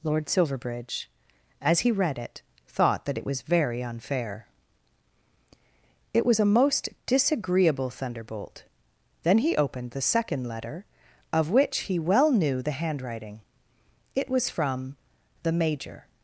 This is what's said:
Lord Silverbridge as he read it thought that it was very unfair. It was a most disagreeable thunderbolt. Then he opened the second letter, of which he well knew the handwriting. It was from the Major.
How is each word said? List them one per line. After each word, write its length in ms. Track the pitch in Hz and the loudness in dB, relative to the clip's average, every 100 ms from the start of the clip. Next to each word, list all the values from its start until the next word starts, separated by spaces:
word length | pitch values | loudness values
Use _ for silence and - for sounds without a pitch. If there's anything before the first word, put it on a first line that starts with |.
Lord 260 | 156 156 151 | 0 -2 0
Silverbridge 800 | 190 156 135 123 120 120 - - _ _ _ _ _ | 2 2 0 -6 -8 -8 -10 -10 _ _ _ _ _
as 200 | 143 170 | 0 2
he 100 | 240 | 2
read 260 | 202 175 123 | 2 0 -2
it 240 | 120 - _ _ _ | -10 -14 _ _ _
thought 380 | - 160 101 | 2 2 2
that 120 | - 135 | -2 -4
it 80 | |
was 160 | - 139 | -2 -6
very 420 | - 170 135 120 | 0 2 2 -2
unfair. 640 | 123 117 - 135 113 104 - _ _ _ _ _ _ _ _ _ _ - _ _ _ _ _ | -6 -8 -4 -4 -4 -8 -14 _ _ _ _ _ _ _ _ _ _ -20 _ _ _ _ _
It 120 | 226 | 0
was 140 | 247 220 | 2 4
a 60 | |
most 440 | 208 214 277 - - - | 4 4 4 0 -6 -12
disagreeable 840 | - 269 - 269 180 185 175 135 127 | 0 0 2 -2 0 4 4 2 -4
thunderbolt. 760 | - 127 117 110 107 95 - - _ _ _ _ _ | -4 -8 -8 -8 -8 -10 -14 -20 _ _ _ _ _
Then 160 | 165 220 | 2 4
he 180 | 285 320 | 4 2
opened 340 | 143 127 123 | 0 -2 -8
the 120 | 135 | -4
second 460 | - 226 220 139 123 | 0 0 0 -4 -4
letter, 380 | 113 113 156 - _ _ _ _ | -6 -8 -10 -14 _ _ _ _
of 160 | 160 151 | 0 4
which 300 | 226 294 - | 2 2 -2
he 200 | - 180 | -2 -2
well 320 | 160 214 302 | 2 4 4
knew 300 | 240 156 127 | 4 2 0
the 100 | 127 | -2
handwriting. 720 | 135 160 147 127 117 110 107 _ _ _ _ _ _ _ - | -4 -4 -4 -6 -8 -10 -14 _ _ _ _ _ _ _ -6
It 140 | - | 0
was 200 | 254 - | -2 -2
from 460 | - 143 131 131 143 _ _ _ _ | -2 -2 -2 -6 -12 _ _ _ _
the 100 | 170 | -2
Major. 540 | 170 160 147 - 95 - _ | 2 0 -2 -6 -14 -18 _